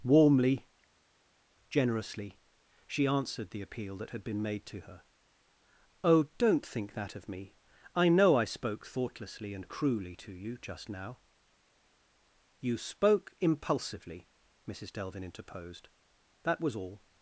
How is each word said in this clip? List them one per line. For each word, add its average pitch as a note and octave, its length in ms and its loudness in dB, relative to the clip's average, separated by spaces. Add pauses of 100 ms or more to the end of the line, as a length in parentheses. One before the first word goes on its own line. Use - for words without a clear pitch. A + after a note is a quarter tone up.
Warmly, C3+ 640 6 (1040)
generously, A2+ 720 -2 (460)
she C#3 220 0
answered C3+ 440 -2
the G#2 100 -8
appeal G2 360 -8
that G#2 120 -8
had A2 140 -10
been G#2+ 180 -4
made G#2+ 240 -4
to F#2 160 -12
her. F#2 200 -18 (1000)
"Oh, D#3+ 240 6 (100)
don't G#3 280 2
think G#2 280 -6
that G#2 220 -8
of F#2+ 120 -12
me! F#2+ 280 -10 (400)
I F3 140 6
know F3+ 260 8
I A2+ 80 4
spoke G#2+ 420 -6
thoughtlessly A2 680 -6
and F#2+ 160 -10
cruelly G#2 480 -2
to - 160 -16
you, G#2 240 -8
just - 320 -12
now" G2+ 300 -10 (1400)
"You A#2+ 160 -2
spoke - 640 0
impulsively," C#3 880 -2 (380)
Missus G2+ 260 -10
Delvin F#2+ 320 -8
interposed; F2+ 640 -14 (560)
"that E3+ 160 0
was D3 160 -2
all. F#2+ 260 -8 (200)